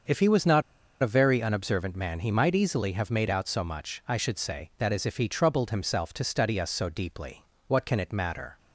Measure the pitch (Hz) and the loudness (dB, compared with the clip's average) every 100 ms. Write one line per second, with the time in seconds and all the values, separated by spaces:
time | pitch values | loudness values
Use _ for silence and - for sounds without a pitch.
0 | - 143 202 208 170 151 - _ _ _ | -2 2 4 6 6 4 2 _ _ _
1 | 123 127 135 127 110 104 - 98 92 92 | 2 4 6 4 2 -2 0 0 0 -4
2 | 92 82 107 107 151 185 202 127 98 92 | -4 -2 0 2 2 2 0 0 -2 -2
3 | 104 113 110 95 - 110 85 78 - - | -2 0 0 0 -2 -4 -4 -6 -10 -12
4 | - 120 - 107 - 76 80 _ 107 101 | -4 -2 -2 -4 -6 -8 -12 _ -2 0
5 | - - 113 - 160 139 120 104 - 98 | -2 -2 -4 2 2 2 -2 -2 -2 -4
6 | - - 127 - 110 101 82 - 90 80 | -4 -6 -4 0 0 0 -4 -4 -4 -4
7 | 87 - 71 - _ _ _ 135 - 113 | -6 -8 -12 -14 _ _ _ -2 2 -2
8 | 90 101 90 - - - _ | 0 -2 -4 -4 -10 -16 _